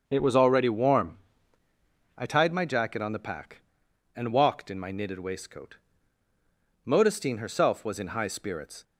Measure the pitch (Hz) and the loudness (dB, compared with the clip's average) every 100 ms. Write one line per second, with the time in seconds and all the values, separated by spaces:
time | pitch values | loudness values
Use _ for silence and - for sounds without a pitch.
0 | _ 139 139 127 131 131 123 107 131 135 | _ 0 4 6 6 6 2 2 4 4
1 | 85 - _ _ _ _ _ _ _ _ | 2 -10 _ _ _ _ _ _ _ _
2 | _ - 127 151 165 175 170 127 113 113 | _ -12 -2 2 2 0 -2 -2 -2 -4
3 | 107 110 - 80 - - _ _ _ _ | -6 -6 -8 -10 -12 -20 _ _ _ _
4 | _ - 117 120 143 - - 95 92 98 | _ -10 -2 2 2 0 -12 -10 -8 -8
5 | 101 92 92 95 - 73 - - _ _ | -6 -6 -8 -8 -10 -16 -18 -20 _ _
6 | _ _ _ _ _ _ _ _ 117 156 | _ _ _ _ _ _ _ _ 0 4
7 | 214 208 143 113 107 - 151 101 110 95 | 4 2 -4 -4 -6 0 0 0 -6 -6
8 | 92 113 104 - 104 82 73 - _ | -6 -4 -6 -6 -8 -8 -10 -18 _